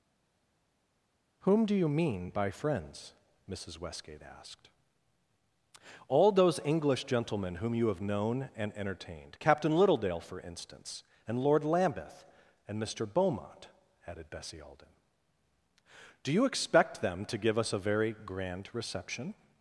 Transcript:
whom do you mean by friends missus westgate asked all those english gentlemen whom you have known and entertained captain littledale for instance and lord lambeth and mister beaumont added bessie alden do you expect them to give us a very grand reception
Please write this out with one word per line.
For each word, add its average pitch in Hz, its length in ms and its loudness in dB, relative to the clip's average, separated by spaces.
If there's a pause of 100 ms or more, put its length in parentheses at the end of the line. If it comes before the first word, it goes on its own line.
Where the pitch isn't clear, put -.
(1400)
whom 214 240 4
do 208 80 2
you 180 140 4
mean 143 420 0
by 101 220 0
friends 98 600 -6 (340)
missus 85 320 -12
westgate 80 420 -12
asked - 480 -20 (1400)
all 160 220 6
those 185 340 4
english 147 420 2
gentlemen 101 500 -2
whom 117 180 -2
you 117 140 2
have 92 120 0
known 104 540 -2
and 104 200 -6
entertained 87 680 -10
captain 156 320 4
littledale 123 500 4
for - 180 -12
instance - 640 -14 (240)
and 117 140 -2
lord 147 240 4
lambeth 156 640 0 (420)
and 107 100 -6
mister 107 300 -4
beaumont 127 640 -2 (360)
added 82 240 -12
bessie 80 320 -12
alden 73 280 -20 (1300)
do 135 100 -4
you 226 140 4
expect - 560 4
them 92 240 -2
to 113 120 -4
give 110 200 2
us 113 140 0
a 107 80 0
very 107 320 2
grand 95 600 -8
reception 120 640 -8 (260)